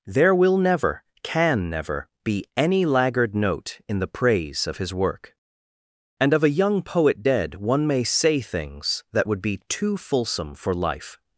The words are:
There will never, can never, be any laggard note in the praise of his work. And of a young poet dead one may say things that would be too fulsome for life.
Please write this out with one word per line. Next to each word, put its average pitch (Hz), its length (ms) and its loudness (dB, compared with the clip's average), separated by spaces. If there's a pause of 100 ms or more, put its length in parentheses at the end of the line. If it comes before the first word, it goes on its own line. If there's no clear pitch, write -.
There 143 280 4
will 185 240 4
never, 180 460 2 (200)
can 143 460 0
never, 76 380 -6 (160)
be 104 220 -2 (120)
any 185 280 2
laggard 127 500 2
note 101 520 -2
in 101 120 -2
the 92 120 -4
praise 92 540 0
of 78 120 -6
his 92 160 -6
work. 92 420 -4 (840)
And 139 140 4
of 156 100 4
a 156 60 4
young 190 320 0
poet 147 420 0
dead 107 360 0
one 123 320 0
may 135 180 0
say 156 360 0
things 73 720 -6
that 107 160 2
would 101 160 -2
be 101 280 -2
too 208 280 -2
fulsome 113 580 -4
for - 180 -4
life. 82 440 -4 (200)